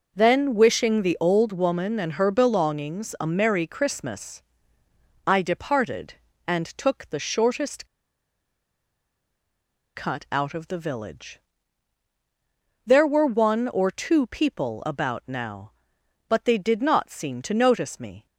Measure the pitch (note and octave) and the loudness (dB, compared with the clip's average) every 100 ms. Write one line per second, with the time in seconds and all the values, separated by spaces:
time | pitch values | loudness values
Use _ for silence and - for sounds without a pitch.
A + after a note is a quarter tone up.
0 | _ F#3 A3 C4+ C#4+ G#3 A3+ - A3+ A3 | _ 2 4 6 2 4 4 6 0 2
1 | F3+ D#3+ E3+ G3+ A3+ F3+ F3+ F3 F#3+ A3+ | 2 2 4 4 2 0 0 0 -4 -4
2 | E3 D3+ G3 G3 B3+ G#3 D#3 D3+ D3 F3 | -4 0 2 4 2 2 0 -2 -6 -8
3 | A3 - D#3+ F3 A3 G3 E3 - C#4 - | -10 -6 -4 0 0 0 -4 -2 -4 -4
4 | C3+ G2 - - _ _ _ _ _ _ | -8 -10 -14 -20 _ _ _ _ _ _
5 | _ _ - F#3+ F#3 F3+ - C#4 G#3+ F#2 | _ _ 0 0 0 -4 0 0 0 -6
6 | D#2+ - _ _ - F3 E3 - F3+ - | -10 -20 _ _ -4 -4 -4 -2 -2 -2
7 | - D3 - - A#3 - C#4+ - - _ | -10 -8 -4 0 0 0 -8 -8 -20 _
8 | _ _ _ _ _ _ _ _ _ _ | _ _ _ _ _ _ _ _ _ _
9 | _ _ _ _ _ _ _ _ _ - | _ _ _ _ _ _ _ _ _ -8
10 | F3 C#3+ - C#3 C#3+ E3 D#3+ F3+ D#3+ B2 | -6 -6 -4 -4 -4 -8 -10 -8 -6 -6
11 | G#2 D2 - - _ _ _ _ _ _ | -10 -14 -18 -20 _ _ _ _ _ _
12 | _ _ _ _ _ _ _ _ - C4+ | _ _ _ _ _ _ _ _ 4 6
13 | D#4 D4+ D4+ G#3+ G#3+ A3 B3 F#3+ F#3+ - | 6 4 2 4 2 2 -2 0 -2 -2
14 | - D#4+ B3+ - D#4 - B2+ A2 D3+ D3 | 0 2 2 -2 -2 -2 -6 -4 -6 -4
15 | C#3 A#2 - C3 A2+ G2+ G#2 _ _ _ | -4 -4 -8 -8 -6 -10 -16 _ _ _
16 | _ _ _ A3+ - A3+ F3+ A3 C#4+ C#4 | _ _ _ 0 2 0 0 0 2 0
17 | - - D3 B2 - G#3+ B3+ A3+ C#3+ - | 0 -10 -8 -8 -4 2 4 2 -2 -8
18 | A2+ F#2+ _ | -14 -14 _